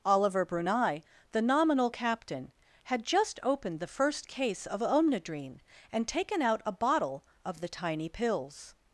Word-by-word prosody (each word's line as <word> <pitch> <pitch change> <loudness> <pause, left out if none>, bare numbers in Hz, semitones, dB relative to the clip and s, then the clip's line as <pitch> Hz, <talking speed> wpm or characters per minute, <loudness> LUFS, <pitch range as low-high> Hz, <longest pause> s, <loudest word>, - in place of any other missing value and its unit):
Oliver 195 -1 +4
Brunei, 175 0 +1 0.3
the 220 - +1
nominal 270 0 +4
captain, 230 - -4 0.3
had 250 -3 -2
just 400 - +2
opened 230 - -1
the 175 - -5
first 285 - 0
case 250 -8 -3
of 205 - -5
Omnidrene, 215 - +1 0.3
and 225 0 -1
taken 365 +3 -1
out 225 -3 +2
a 215 - -1
bottle 210 - +1 0.2
of 185 -4 -7
the 175 - -5
tiny 165 -2 -4
pills. 175 - -4
220 Hz, 150 wpm, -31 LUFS, 175-265 Hz, 0.3 s, Oliver